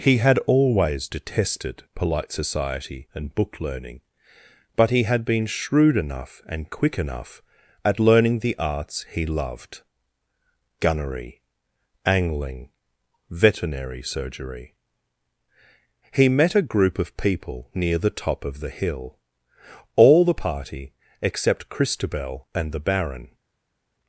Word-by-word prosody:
He 135 -2 +6
had 130 +2 +5
always 100 - +3
detested - - -4
polite - - -3
society 65 0 -5
and 75 -2 -9
book - - -2
learning; 65 -2 -8 0.8
but 115 0 +5
he 125 0 +4
had 120 -2 +1
been 110 -1 0
shrewd 150 +7 +3
enough 70 -3 -6
and 80 -1 -8
quick 150 -9 -1
enough 65 -7 -8 0.4
at 105 0 +2
learning 115 +1 +6
the 120 0 -2
arts 75 -2 -4
he 80 -1 -3
loved: 70 -6 -6 1.0
gunnery, 70 -7 -3 0.6
angling, 75 -8 -1 0.6
veterinary 75 - +1
surgery. 65 -1 -8 1.4
He 135 -1 +6
met 150 +7 +4
a 195 - +3
group 95 -4 +2
of - - -4
people 85 -10 -3
near 85 -2 0
the 105 +2 -1
top - - -4
of 70 0 -7
the 75 - -7
hill, 65 -1 -6 0.8
all 160 +6 +10
the 175 -1 0
party 70 -3 -7 0.3
except - - -1
Christabel 65 0 -3
and 80 -1 -4
the 75 -2 -6
Baron. 80 -11 -2
80 Hz, 120 wpm, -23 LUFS, 65-115 Hz, 1.4 s, all